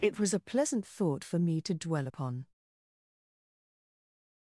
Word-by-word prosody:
It 210 0 +3
was 205 -2 +3
a 205 - +3
pleasant 260 - +1
thought 165 -10 -1
for 175 - -2
me 165 -2 +3
to 185 +3 -1
dwell 160 -4 -2
upon. 130 -1 -6
170 Hz, 135 wpm, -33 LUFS, 145-205 Hz, -, It